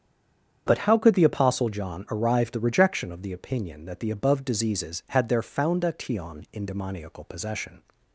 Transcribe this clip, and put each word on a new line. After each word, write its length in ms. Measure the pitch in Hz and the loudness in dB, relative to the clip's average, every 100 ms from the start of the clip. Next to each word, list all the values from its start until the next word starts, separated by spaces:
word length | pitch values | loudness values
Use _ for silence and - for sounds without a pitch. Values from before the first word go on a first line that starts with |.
| _ _ _ _ _ _ - | _ _ _ _ _ _ 0
But 120 | - | 2
how 180 | - 220 | 4 6
could 160 | 226 | 6
the 100 | 190 | 6
Apostle 460 | 156 - 131 - 117 | 4 6 2 4 -2
John 360 | 104 95 85 - | 0 -4 -6 -6
arrive 400 | 107 117 123 120 | -2 2 2 0
the 60 | 117 | 0
rejection 520 | 117 117 185 - - | 0 4 2 2 -8
of 120 | 87 | -8
the 100 | 98 | -8
opinion 540 | 90 - 127 92 76 85 | -8 -6 -4 -4 -8 -12
that 140 | 87 | -6
the 100 | 110 | -4
above 340 | 104 135 139 | 0 0 0
diseases 560 | 131 107 113 98 82 85 _ | 0 -2 0 -2 -4 -10 _
had 220 | 131 120 | 0 2
their 120 | 120 | 0
founda 580 | - - 151 175 170 - | 0 -2 0 0 -2 -4
tion 460 | - 110 82 78 80 | -6 -4 -6 -12 -12
in 140 | 107 98 | -8 -6
demoniacal 560 | 98 95 95 80 - | -4 -4 -6 -10 -14
possession? 600 | - 85 107 107 - - _ _ _ | -14 -8 -6 -6 -8 -14 _ _ _